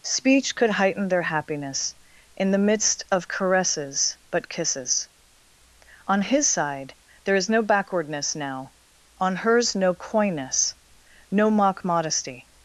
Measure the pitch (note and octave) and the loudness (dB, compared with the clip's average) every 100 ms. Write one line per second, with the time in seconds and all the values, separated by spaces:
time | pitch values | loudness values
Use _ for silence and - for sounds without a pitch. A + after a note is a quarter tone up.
0 | - - C4 C4+ - - A#3 G3 G3 - | -6 -2 2 2 2 0 0 2 0 0
1 | F#3+ F3+ E3 D#3 D3+ D3 C#3 C#3 - - | 0 0 0 -4 -4 -8 -6 -6 -8 -10
2 | - - - - G3 G3 G3+ G#3+ - - | -20 -20 -20 -4 0 2 2 2 0 -2
3 | - F#3+ - - F#3 F#3 F3+ - C#3 C#3 | -2 -2 -2 -4 2 2 2 -4 -6 -2
4 | - - _ F3 - - D#3+ C#3 B2+ - | -4 -4 _ -6 -4 -6 -4 -4 -4 -4
5 | - _ _ _ _ _ _ _ - - | -4 _ _ _ _ _ _ _ -20 -12
6 | - G3 G3 C4+ C#4 - D3 C#3 C3+ - | 0 0 2 2 2 0 -2 -6 -12 -18
7 | _ - - G3 F#3 A3+ G#3+ G3+ F#3+ F3+ | _ -8 0 0 2 0 4 0 2 -4
8 | D3+ D3 C#3 D#3 C#3+ C3 C3 _ _ _ | -2 -6 -6 -6 -6 -8 -12 _ _ _
9 | _ - F#3 F3+ A3+ A#3 A#3 G3 F#3 F3 | _ -4 -2 0 2 2 2 2 0 0
10 | - A3 G#3 D#3 C3 - - - _ - | -2 0 0 -2 -4 -2 -2 -4 _ -20
11 | _ - - G3 G#3+ G#3+ G3 F#3 F#3 E3+ | _ -20 -2 2 4 4 2 0 0 0
12 | D#3+ - - B2 - _ | 0 -4 -6 -16 -20 _